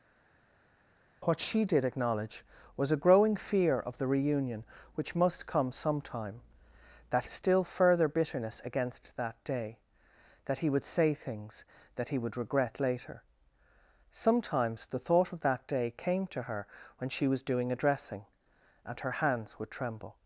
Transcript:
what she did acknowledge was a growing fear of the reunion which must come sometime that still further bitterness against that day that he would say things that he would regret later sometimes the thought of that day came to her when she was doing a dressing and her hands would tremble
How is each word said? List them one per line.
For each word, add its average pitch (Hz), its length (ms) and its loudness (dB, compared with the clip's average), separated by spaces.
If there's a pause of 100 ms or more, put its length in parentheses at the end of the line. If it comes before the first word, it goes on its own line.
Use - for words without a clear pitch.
(1300)
what 165 140 2
she 220 240 2
did 147 220 2
acknowledge 117 580 -2 (320)
was 139 160 0
a 151 60 2
growing 196 400 6
fear 170 420 2
of - 180 -8
the 131 100 -2
reunion 139 580 0 (300)
which - 200 -6
must 175 300 2
come 131 260 0
sometime 123 720 -4 (720)
that - 140 0
still 185 380 2
further 175 440 4
bitterness 139 560 -2
against 123 540 -4
that 117 260 -6
day 117 360 -6 (640)
that 135 140 -2
he 156 100 0
would 139 160 0
say 156 300 2
things 107 500 -10 (300)
that 120 140 -4
he 139 100 -2
would 117 180 -4
regret 123 420 -2
later 127 440 -4 (880)
sometimes 139 760 2
the 127 140 -6
thought 175 340 2
of 170 80 -10
that 131 260 0
day 120 300 -2
came 185 300 -2
to 131 160 -8
her 104 240 -6 (320)
when 131 100 -6
she 139 180 0
was 131 140 2
doing 123 300 -2
a 127 40 0
dressing 123 500 -2 (600)
and 123 140 -10
her 127 140 -4
hands 123 460 -2
would 113 120 -8
tremble 110 440 -8 (120)